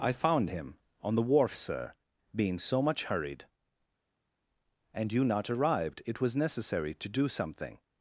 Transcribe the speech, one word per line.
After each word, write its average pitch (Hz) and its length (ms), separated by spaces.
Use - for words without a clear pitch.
'I 123 100
found 147 360
him 73 280
on 110 100
the 113 80
wharf, 127 340
sir. 64 380
Being 98 240
so 131 240
much 151 220
hurried, 73 420
and 110 160
you 123 140
not 104 260
arrived, 120 560
it 113 140
was 123 160
necessary 104 580
to - 140
do 131 220
something. 78 520